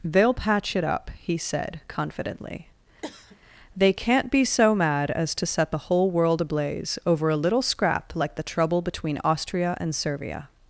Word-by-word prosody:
"They'll 195 +9 +5
patch 210 -4 0
it 185 - +1
up," 155 - -3
he 170 - -3
said, 165 - -5
confidently. - - -7 1.1
"They 195 0 +6
can't 255 +5 +1
be 270 0 +4
so 220 -2 +5
mad 150 -5 +1
as 160 -1 -1
to 180 - -2
set 160 -1 0
the 155 - -5
whole 185 +1 +3
world 165 -1 +2
ablaze 150 -3 -3
over 160 -2 +2
a 155 - +2
little 175 - +1
scrap 260 - 0
like - - -2
the 155 - -6
trouble 170 +2 0
between 165 -4 -5
Austria 175 +3 0
and 160 -2 -4
Servia." 140 0 -5
170 Hz, 170 wpm, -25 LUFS, 155-195 Hz, 1.1 s, They